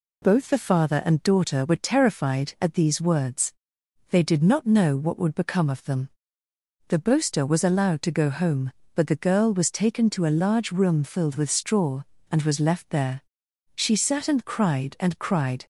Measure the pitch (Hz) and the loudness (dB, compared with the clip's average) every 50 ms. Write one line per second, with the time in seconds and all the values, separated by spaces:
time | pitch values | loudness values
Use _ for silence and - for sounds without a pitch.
0 | _ _ _ _ - 190 196 269 - - 285 247 - - 190 170 160 147 151 143 | _ _ _ _ 2 4 4 4 2 -2 -4 -4 0 0 2 2 2 2 0 0
1 | - 170 165 147 _ 202 196 190 170 - 147 135 135 156 170 - - - 220 277 | 2 2 0 2 _ 2 2 2 2 0 -2 -2 0 0 -2 -2 -2 -2 2 2
2 | 269 226 - - 151 135 131 135 139 - - _ 185 170 - - 160 156 151 - | 2 2 2 0 -2 -2 -2 -2 -4 -6 -6 _ -4 -2 0 0 0 0 0 0
3 | 165 175 170 147 131 127 127 - - - _ _ _ _ _ _ _ _ _ _ | 0 0 0 0 0 -4 -4 -6 -6 -6 _ _ _ _ _ _ _ _ _ _
4 | _ _ - 180 160 - 170 151 156 185 262 311 - 220 220 214 185 151 139 135 | _ _ 0 0 2 2 2 4 4 4 4 2 2 2 4 4 4 2 2 0
5 | 151 165 - - 185 160 147 - 175 - - 185 160 143 135 - _ - 135 131 | -2 -4 -4 -2 -2 -2 -2 -2 -6 -2 -2 -2 0 0 -2 -4 _ -6 -4 -4
6 | 135 - _ _ _ _ _ _ _ _ _ _ _ _ _ _ _ _ 185 160 | -6 -8 _ _ _ _ _ _ _ _ _ _ _ _ _ _ _ _ -2 0
7 | - 233 254 311 311 - - 156 139 135 156 165 - 180 180 196 196 190 165 143 | 2 2 0 0 0 -2 -2 -2 0 0 0 2 2 2 2 2 2 0 -2 -2
8 | - 175 147 165 151 143 135 143 180 170 147 135 131 131 _ - - - _ - | -2 -2 0 0 0 0 0 -2 -2 0 0 -2 -4 -6 _ -12 -20 -6 _ -2
9 | 160 - 160 - - 180 185 202 220 226 208 185 165 - - - 196 226 - - | 0 0 -2 -2 0 0 2 2 2 2 0 0 -2 -2 -2 -2 -2 -2 0 2
10 | 226 214 - 196 170 156 151 160 180 202 220 233 214 - 180 180 196 185 165 151 | 0 0 2 0 0 0 2 0 0 0 0 -2 -2 -2 0 0 2 2 2 0
11 | 143 - - 190 170 151 139 143 151 139 - - - - 220 208 180 143 131 139 | -2 -2 -2 -2 -2 -2 0 -2 -4 -2 -2 -6 -2 0 0 0 0 0 -4 -6
12 | 143 _ - - _ _ - 156 147 156 147 143 147 156 170 175 - _ - 147 | -10 _ -20 -20 _ _ -2 0 0 0 0 2 2 0 0 -2 -4 _ -4 -2
13 | 135 131 131 135 _ _ _ _ _ _ _ _ _ _ _ - - - 220 196 | -2 -2 -6 -10 _ _ _ _ _ _ _ _ _ _ _ -6 -2 -2 0 0
14 | - - 285 285 285 - 302 247 - - - - 214 175 143 131 131 139 - _ | 0 -2 -4 -4 -2 -2 -2 -2 -2 -6 -4 0 0 0 0 -2 -4 -6 -6 _
15 | 190 180 160 _ - - 202 160 139 131 127 127 - | -4 -4 -2 _ -4 -2 -2 0 0 -2 -4 -6 -8